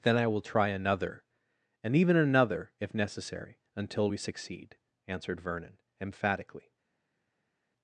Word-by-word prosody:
"Then 120 Hz, 0 st, +5 dB
I 120 Hz, -1 st, +3 dB
will 105 Hz, -2 st, +1 dB
try 105 Hz, -1 st, +2 dB
another, 95 Hz, 0 st, -1 dB, 0.6 s
and 110 Hz, +5 st, 0 dB
even 180 Hz, +1 st, +7 dB
another, 135 Hz, -7 st, +4 dB
if 105 Hz, -, -6 dB
necessary, 105 Hz, -2 st, -5 dB, 0.2 s
until 105 Hz, 0 st, -1 dB
we 100 Hz, 0 st, -2 dB
succeed," -, -, -9 dB, 0.3 s
answered 90 Hz, -2 st, -6 dB
Vernon, 85 Hz, -1 st, -8 dB, 0.2 s
emphatically. 100 Hz, 0 st, -4 dB
105 Hz, 125 wpm, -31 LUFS, 95-115 Hz, 0.6 s, even